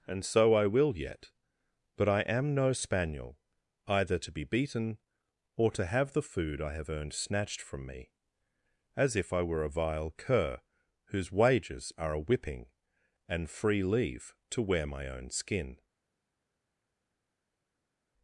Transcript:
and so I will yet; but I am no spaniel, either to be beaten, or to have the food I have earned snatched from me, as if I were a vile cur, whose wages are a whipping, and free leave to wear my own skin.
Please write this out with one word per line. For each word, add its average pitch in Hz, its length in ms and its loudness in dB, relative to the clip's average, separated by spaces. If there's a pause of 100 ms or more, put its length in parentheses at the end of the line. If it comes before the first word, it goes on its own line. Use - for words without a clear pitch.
and 92 180 -4
so 113 280 8
I 104 140 6
will 127 280 4
yet; 67 360 -8 (640)
but 101 100 4
I 101 140 4
am 139 340 0
no 131 160 4
spaniel, 76 680 -2 (500)
either 98 320 2
to - 120 -8
be 78 120 -6
beaten, 113 540 -2 (600)
or 113 140 4
to 98 140 -2
have 127 280 0
the 156 80 2
food 78 400 -4
I 76 120 -4
have 78 160 -8
earned 76 240 -6
snatched - 480 -4
from 67 240 -10
me, 65 260 -14 (840)
as 127 200 0
if 92 180 0
I 90 80 2
were 82 220 0
a 76 60 -2
vile 78 420 -2
cur, 82 500 0 (440)
whose 95 260 -4
wages 104 680 2
are 80 160 -2
a 76 60 -2
whipping, 69 520 -2 (560)
and 85 220 -2
free 104 340 0
leave 92 520 -2 (160)
to 127 100 -2
wear 92 240 2
my 71 220 -6
own 65 220 -10
skin. 69 520 -6 (2500)